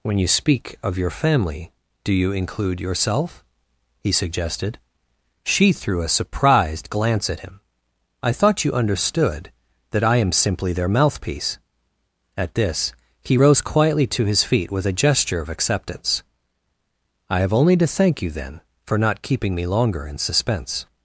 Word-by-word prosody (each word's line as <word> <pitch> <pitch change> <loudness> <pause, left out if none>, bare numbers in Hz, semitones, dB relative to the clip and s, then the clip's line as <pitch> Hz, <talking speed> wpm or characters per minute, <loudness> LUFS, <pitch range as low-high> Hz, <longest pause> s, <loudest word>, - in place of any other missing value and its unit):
"When 105 -5 -2
you 95 -2 +1
speak 135 - +2
of 95 -3 -4
your 90 -1 -2
family, 95 - -1 0.3
do - - -2
you 95 0 +1
include 95 -1 -4
yourself?" 100 - -2 0.5
he 100 - -3
suggested. 85 -3 -2 0.7
She 195 0 +5
threw 95 - -3
a 80 - -5
surprised 90 - +2
glance 110 -1 -1
at - - -6
him. 95 +1 -17 0.6
"I 120 - +1
thought 205 - +3
you 150 - -1
understood 100 -7 -1 0.4
that 105 +1 0
I 115 +2 +4
am 105 -7 +1
simply 95 0 +2
their 90 0 -2
mouthpiece." 130 +8 0 0.8
At - - -5
this - - -1 0.3
he 130 - +2
rose 140 +2 +6
quietly 155 -2 +2
to 120 - -1
his 100 -1 +4
feet 85 - 0
with 95 -1 -4
a 100 - 0
gesture 110 - +2
of 80 - -9
acceptance. - - -2 1.1
"I 90 -1 0
have 95 +3 0
only 175 +9 +5
to 170 - +4
thank 180 0 +1
you, 90 -5 -4
then, 75 +1 -11 0.2
for 110 - -1
not 110 -1 0
keeping 115 -8 -2
me 85 0 -4
longer 100 -6 -1
in 70 -1 -12
suspense." - - -1
100 Hz, 160 wpm, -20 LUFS, 90-135 Hz, 1.1 s, rose